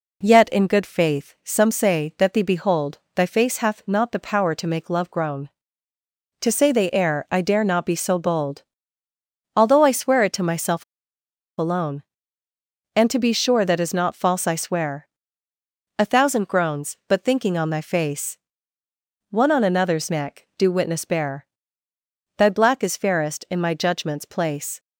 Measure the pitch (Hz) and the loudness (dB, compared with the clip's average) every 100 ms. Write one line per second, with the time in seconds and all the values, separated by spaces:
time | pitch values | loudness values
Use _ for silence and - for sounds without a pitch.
0 | _ _ 202 226 214 202 190 208 - - | _ _ 6 6 6 2 2 0 0 0
1 | 165 143 - _ - - 214 - 208 165 | 0 0 -6 _ -4 2 2 2 0 0
2 | 151 - 190 220 185 180 202 165 143 - | -4 0 0 2 0 -2 0 0 -2 -8
3 | _ - 180 220 247 - 226 214 - 202 | _ -2 0 0 -2 0 -4 -4 -4 -2
4 | 233 185 - 208 180 160 170 160 - 175 | -2 -4 -4 -2 -2 -2 -4 -4 -4 -4
5 | 180 175 156 139 143 _ _ _ _ _ | -4 -4 -6 -6 -12 _ _ _ _ _
6 | _ _ _ _ 240 - 294 240 190 202 | _ _ _ _ -4 2 2 2 0 0
7 | 175 147 - 185 180 208 208 175 170 170 | 0 -2 -2 -2 0 0 0 -2 -2 -4
8 | - 180 175 165 143 143 _ _ _ _ | -2 -2 0 -2 -4 -8 _ _ _ _
9 | _ _ _ _ _ - 220 285 294 247 | _ _ _ _ _ 2 4 6 4 2
10 | - 262 196 - 175 165 - 170 - _ | 0 2 2 0 -4 -2 -2 -4 -6 _
11 | _ _ _ _ _ - 165 180 156 143 | _ _ _ _ _ -6 -2 -2 -4 -8
12 | _ _ _ _ _ _ _ _ _ - | _ _ _ _ _ _ _ _ _ 2
13 | 226 254 233 220 - 240 185 170 170 180 | 2 2 0 0 0 2 2 0 0 -2
14 | 175 - 185 180 - 165 - 175 156 143 | -2 0 -2 0 -2 -4 -4 -4 -4 -6
15 | _ _ _ _ _ _ _ _ _ - | _ _ _ _ _ _ _ _ _ -4
16 | 208 247 277 240 190 185 165 147 147 - | 0 2 2 0 0 0 0 -4 -8 -14
17 | _ 190 - 254 196 175 160 156 - 180 | _ -2 0 0 0 -2 -2 -4 -2 -2
18 | 151 143 - - _ _ _ _ _ _ | -2 -6 -10 -12 _ _ _ _ _ _
19 | _ _ _ 202 277 294 196 180 180 160 | _ _ _ 0 2 2 2 0 0 -2
20 | - 160 143 - _ - 190 180 170 165 | -2 -6 -6 -12 _ 0 0 2 -2 -4
21 | - 165 147 139 _ _ _ _ _ _ | -4 -4 -4 -8 _ _ _ _ _ _
22 | _ _ _ - 208 196 226 262 185 - | _ _ _ 2 2 4 2 2 -4 -4
23 | 202 175 151 - - 180 170 160 175 180 | -2 -2 -2 -6 -6 -4 -2 -2 -2 -2
24 | 160 147 - - 165 147 - - _ | -6 -8 -8 -6 -4 -4 -10 -14 _